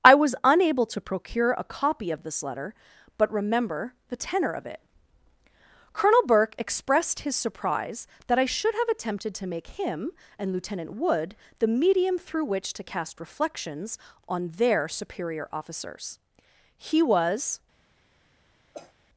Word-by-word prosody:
I 260 +1 +15
was 290 -2 +3
unable 285 -3 +6
to 205 - -6
procure 235 +7 0
a - - -2
copy 280 - -1
of 155 -2 -5
this 160 -2 -3
letter, 140 - -7 0.4
but 215 -1 +4
remember 225 +3 -1 0.2
the 245 - -5
tenor 370 +10 -1
of - - -8
it. - - -11 1.1
Colonel 435 +3 +7
Burke 220 -1 +5
expressed 275 +6 +1
his 285 -3 -2
surprise 230 -3 -3 0.2
that 245 0 +4
I 260 - +5
should 430 - +1
have 475 +1 0
attempted 215 - -3
to 195 -1 -6
make 170 -2 -7
him 365 -4 -5 0.3
and 195 -2 -3
Lieutenant 180 -2 -6
Wood 200 - -1 0.2
the 225 - +3
medium 365 - +4
through 320 -2 -4
which 195 -6 -3
to 200 - -10
cast 170 -4 -7
reflections 180 - -5 0.3
on 175 -2 -4
their 220 -8 +3
superior 165 -4 -6
officers. 155 +1 -8 0.6
He 320 0 +2
was 185 - +2
225 Hz, 140 wpm, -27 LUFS, 180-295 Hz, 1.1 s, I